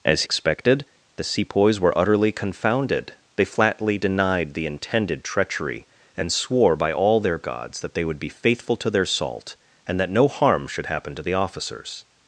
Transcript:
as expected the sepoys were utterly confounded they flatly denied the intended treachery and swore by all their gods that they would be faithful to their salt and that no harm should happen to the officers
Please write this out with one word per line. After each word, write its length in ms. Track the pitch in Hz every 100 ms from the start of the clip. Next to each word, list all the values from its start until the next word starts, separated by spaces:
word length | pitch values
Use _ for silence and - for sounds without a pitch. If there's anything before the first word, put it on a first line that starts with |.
as 200 | - 76
expected 640 | - - 80 78 120 139 143 _ _ -
the 80 |
sepoys 540 | 80 - 98 101 104 104
were 180 | 87 82
utterly 340 | 92 107 107
confounded 800 | - 101 90 113 123 139 69 - - _ -
they 80 |
flatly 540 | 98 - 110 - 107 101
denied 580 | 98 95 95 92 78
the 140 | 71 78
intended 560 | 73 - 113 98 71
treachery 640 | - - 95 - 73 58 - _ _ -
and 160 | 87
swore 440 | - - 127 104 78
by 160 | 80
all 280 | 76 101 110
their 200 | 101 80
gods 400 | 78 60 60 -
that 160 | 78 -
they 80 |
would 160 | 82 73
be 100 | 76
faithful 460 | - 117 120 - 117
to 160 | 117
their 140 | 104 90
salt 500 | - 67 58 - - _ _ -
and 120 | 92
that 120 | 92
no 160 | 101 143
harm 400 | - 139 80 69
should 180 | - 71
happen 300 | 76 - 71
to 80 |
the 100 | 78
officers 720 | 95 95 - - 58 - - _ _